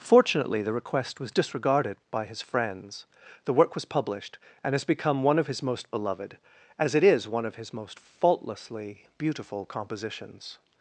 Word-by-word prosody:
Fortunately 150 - +6
the 110 +1 -2
request 120 - -3
was - - -8
disregarded 135 -7 +1
by 110 - -2
his 110 +1 -9
friends. 100 -5 -4 0.4
The - - 0
work - - +5
was - - -4
published - - -4 0.3
and 135 - -1
has 140 - 0
become 150 -4 +1
one 145 +2 +5
of 165 -3 +3
his 135 - -4
most 125 -4 -4
beloved, 100 -3 -5 0.4
as 155 -1 +1
it 150 - +5
is 195 - +7
one 115 +1 -2
of 110 - -7
his 115 -1 -12
most 110 -6 -11
faultlessly 110 - -2
beautiful 140 -10 -4
compositions. 110 +1 -9
115 Hz, 165 wpm, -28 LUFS, 105-145 Hz, 0.4 s, is